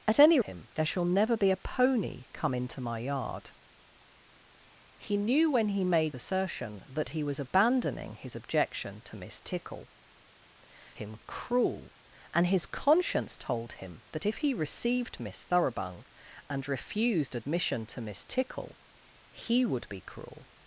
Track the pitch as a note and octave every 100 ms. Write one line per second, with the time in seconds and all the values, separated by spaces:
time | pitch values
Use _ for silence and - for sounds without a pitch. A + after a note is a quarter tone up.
0 | - A3 D4+ D#4+ - F2+ - - D#3 F#3
1 | F3 F#3 A3 A3+ G3 F#3 - - B3+ B3+
2 | D3+ - - - D3 B2+ B2 - B2 A#2
3 | B2 C#3 A2+ G2+ - - - - - -
4 | - - - - - - - - - -
5 | - G3+ G#3 C#4 D#4+ C4+ G#3+ G3+ F#3 E3+
6 | D#3+ C3 - F#3+ F#3+ - A2+ G#2 F#2 C3+
7 | - D#3 D3 C#3 C3+ F#3 A3+ B3+ E3 A2+
8 | A2 G#2+ B2+ A2+ - D#3 - - - G#2
9 | - G#2+ F#2+ - - F3 - G#2 - -
10 | - - - - - - - - - -
11 | G#2+ G#2+ - - - B3 G3+ F2+ C2 -
12 | - - - - F3+ F#3 - - - E4+
13 | - C#3+ G#2+ - - A#2+ A#2 - F#2 E2+
14 | - D3 G3+ - D4 A3+ D3+ - A#3+ B3
15 | A#3+ - A2 - - F3+ D3 A#2 F#2 F2+
16 | - - - - - C#3 C3+ C3+ - G3+
17 | A#3+ F#3+ C#3+ A#2+ C#3 E3+ - A#2+ A2 -
18 | A2 G#2 - - B3+ - - - - -
19 | - - - - - A#3+ A#3+ B2+ - F#2+
20 | - - G2+ - - -